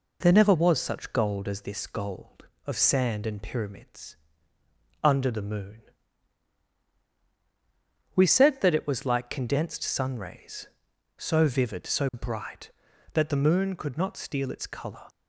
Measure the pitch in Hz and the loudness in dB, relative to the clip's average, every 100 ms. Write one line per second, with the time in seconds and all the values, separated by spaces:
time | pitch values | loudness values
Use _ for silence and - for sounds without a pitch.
0 | _ _ 175 185 202 165 175 160 - 110 | _ _ 6 6 6 6 4 2 -2 -6
1 | - - 107 101 101 98 - 104 - - | -2 0 0 0 -4 -6 -6 -8 -8 -6
2 | 101 95 - - - _ - 127 - 135 | -6 -8 -12 -20 -20 _ -8 -2 2 2
3 | 127 107 110 104 - 123 104 101 - - | 0 -2 -4 -6 -4 -4 -4 -8 -18 -18
4 | - - _ _ _ _ _ _ _ _ | -18 -20 _ _ _ _ _ _ _ _
5 | 151 139 127 113 101 104 98 110 - _ | 2 2 0 -2 -4 -6 -8 -14 -20 _
6 | _ _ _ _ _ _ _ _ _ _ | _ _ _ _ _ _ _ _ _ _
7 | _ _ _ _ _ _ _ _ _ _ | _ _ _ _ _ _ _ _ _ _
8 | _ - 185 - 285 285 185 151 - 131 | _ 4 4 6 4 6 2 2 -2 -4
9 | 131 120 - - 123 139 165 - - - | 0 -2 -2 -6 0 0 -2 -6 -6 -4
10 | 131 127 90 - - - - _ _ _ | -4 -4 -8 -12 -18 -18 -18 _ _ _
11 | _ _ - 160 156 127 123 92 - - | _ _ -2 2 4 2 -2 -4 -6 -2
12 | 135 120 123 110 - - - _ _ _ | -2 -2 -4 -4 -8 -14 -20 _ _ _
13 | - - 151 139 143 180 196 180 151 131 | -4 -2 0 2 4 2 0 -4 -6 -4
14 | 190 - - 139 131 - - - 107 104 | -4 -4 -6 -4 -4 -6 -10 -8 -10 -10
15 | - _ | -18 _